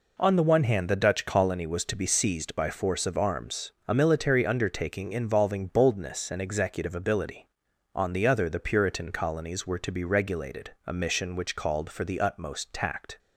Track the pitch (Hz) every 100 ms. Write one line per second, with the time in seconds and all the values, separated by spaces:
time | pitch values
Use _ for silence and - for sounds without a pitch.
0 | _ - 190 185 156 160 120 104 90 98
1 | 107 - - 101 95 90 82 85 - 98
2 | 95 - 107 85 - - 78 - 98 87
3 | 98 82 101 76 58 - - _ - 120
4 | 160 156 - 127 92 123 101 - 80 -
5 | 95 110 117 107 101 101 95 113 131 101
6 | 78 - - 90 95 104 92 - 85 87
7 | 98 107 82 - _ _ _ _ _ -
8 | 92 92 113 123 85 87 - 107 95 -
9 | 82 - 85 80 82 92 - 90 - 90
10 | 87 101 98 85 67 - - - - 90
11 | - - 92 90 87 - 82 76 78 -
12 | - 92 101 - 80 67 - - 82 -
13 | - - _